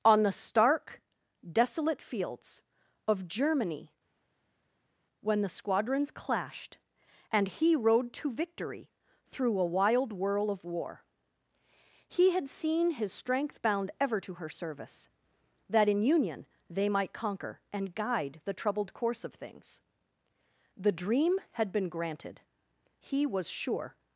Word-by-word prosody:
On 215 -1 +9
the 205 - +4
stark, 235 +9 +3 0.5
desolate 250 - +2
fields - - -5 0.4
of 195 -4 +1
Germany, 230 - 0 1.3
when 210 0 +1
the 200 - 0
squadrons 230 - 0
clashed - - -5 0.5
and 205 -3 +3
he 325 +6 +4
rode 235 -1 +4
to 290 -3 -3
victory 330 +7 -6 0.4
through 235 -7 0
a 180 - +4
wild 210 +7 +3
whirl 200 +2 0
of 195 -3 -4
war, 170 -1 -6 1.0
he 365 +1 +5
had 350 -6 -1
seen 325 +4 +1
his 215 - -3
strength 260 +3 -2
bound 200 -3 +1
ever 235 -8 +1
to 185 - -9
her 165 -3 -9
service, 160 -4 -8 0.6
that 215 -2 +5
in 205 0 +3
union 305 +4 +2 0.2
they 200 +1 +1
might 200 -2 +1
conquer 205 -4 -5
and 195 -3 -5
guide 210 - -2
the 195 - -3
troubled 205 0 -2
course 235 -1 -2
of - - -8
things. - - -13 1.0
The 205 +2 +3
dream 260 - +2
had 220 -5 -1
been 200 -4 0
granted. 165 -2 -6 0.6
He 280 +1 0
was 190 - -2
sure. - - -2
215 Hz, 130 wpm, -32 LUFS, 195-265 Hz, 1.3 s, On